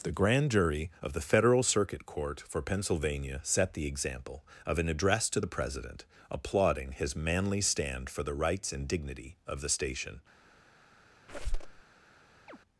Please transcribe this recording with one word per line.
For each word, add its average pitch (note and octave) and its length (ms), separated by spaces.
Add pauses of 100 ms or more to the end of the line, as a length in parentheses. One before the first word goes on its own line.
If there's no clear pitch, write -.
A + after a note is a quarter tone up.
The - 80
grand A#2+ 380
jury E2 400 (120)
of - 100
the C#2+ 80
federal B2 420
circuit - 440
court D2 340
for - 220
Pennsylvania D2 800
set - 300
the D2+ 120
example C2+ 600 (200)
of D#2 120
an E2 100
address F#2+ 440
to G#2+ 100
the G2+ 80
president, B1+ 580 (260)
applauding D2 640
his C#2+ 240
manly F#2+ 460
stand C2 480
for - 120
the C#2+ 120
rights D#2+ 400
and C#2 160
dignity C#2 480 (100)
of D2 140
the C#2+ 80
station. B1+ 500 (2500)